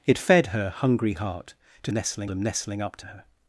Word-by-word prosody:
It 130 - +6
fed 180 -3 +6
her 100 -4 -3
hungry 120 -3 +1
heart 95 -4 -8 0.3
to - - -4
nestling 100 -2 -3
them 95 -1 -5
nestling 105 -2 -3
up 100 -3 -6
to - - -16
her. - - -17
105 Hz, 205 wpm, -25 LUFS, 100-120 Hz, 0.3 s, It